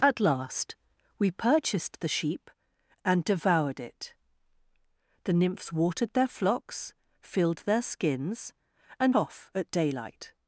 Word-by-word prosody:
At 275 -3 +6
last 130 -11 +1 0.4
we 200 - +4
purchased 240 - +1
the - - -2
sheep, - - -2 0.6
and 185 -2 +4
devoured 165 -7 +2
it; 120 - -11 1.1
the 180 - +2
nymphs 180 +1 +1
watered 170 +7 0
their 260 0 +4
flocks, - - -2 0.3
filled 170 -3 0
their 220 +3 +1
skins, 160 - -2 0.5
and 260 0 +5
off 215 - -1
at 190 - -3
daylight. 140 -10 -2
180 Hz, 120 wpm, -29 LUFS, 160-220 Hz, 1.1 s, At